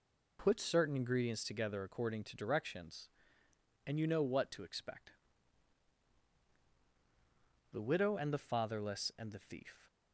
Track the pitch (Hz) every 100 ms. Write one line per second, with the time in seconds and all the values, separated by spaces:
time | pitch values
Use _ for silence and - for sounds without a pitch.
0 | _ _ _ - 190 226 - 170 151 139
1 | 123 127 120 110 - 110 110 101 95 -
2 | 117 110 104 - 107 151 - 92 80 -
3 | - _ - _ _ _ _ _ - 147
4 | 160 160 139 131 - - 95 - - -
5 | - - _ _ _ _ _ _ _ _
6 | _ _ _ _ _ _ _ _ _ _
7 | _ _ _ _ _ _ _ 120 107 175
8 | 202 196 147 143 - 120 110 110 104 101
9 | - - 110 101 - 80 - - - _
10 | _